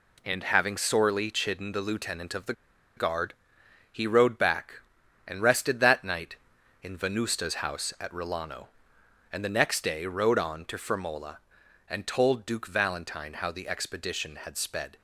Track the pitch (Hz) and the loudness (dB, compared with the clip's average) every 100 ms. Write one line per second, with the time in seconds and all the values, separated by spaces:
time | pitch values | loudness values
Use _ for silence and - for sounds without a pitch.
0 | _ _ 101 92 - 95 90 98 - 113 | _ _ -6 -4 4 4 4 -2 2 6
1 | 107 101 107 - - 92 101 101 98 107 | 6 4 -2 -2 -2 -2 -4 -4 -2 -4
2 | - 85 87 98 - 120 _ _ _ _ | -4 -8 -6 -6 -6 -8 _ _ _ _
3 | 87 82 87 - _ _ - - _ - | 0 0 -4 -6 _ _ -20 -20 _ -4
4 | 110 113 123 110 92 82 - - _ _ | 4 6 6 6 2 2 -4 -20 _ _
5 | _ _ - 95 113 131 - 120 123 131 | _ _ -12 2 4 4 0 4 6 6
6 | 98 85 82 - _ _ _ _ 95 92 | 2 -4 -6 -16 _ _ _ _ -12 -4
7 | 95 104 117 - 85 - 78 69 - - | -2 0 0 -2 -2 -2 -4 -4 -6 -6
8 | - 87 87 85 80 65 - _ _ _ | -10 -6 -4 -4 -4 -10 -14 _ _ _
9 | _ _ _ 92 101 101 - - 92 80 | _ _ _ -4 0 2 4 2 -2 -2
10 | 90 90 110 117 82 80 80 104 - 101 | -4 2 4 4 0 -6 -10 -10 -4 -2
11 | 85 76 73 78 _ _ _ _ _ 95 | -2 -6 -10 -14 _ _ _ _ _ -8
12 | - - 127 127 107 113 - 98 101 90 | -2 4 4 4 -2 -6 -2 0 2 0
13 | 82 80 76 78 90 85 90 - - 92 | -8 -10 -10 -6 -6 -6 -6 -6 -6 -6
14 | 90 82 80 73 82 - - 82 69 - | -6 -4 -6 -8 -10 -6 -6 -6 -8 -12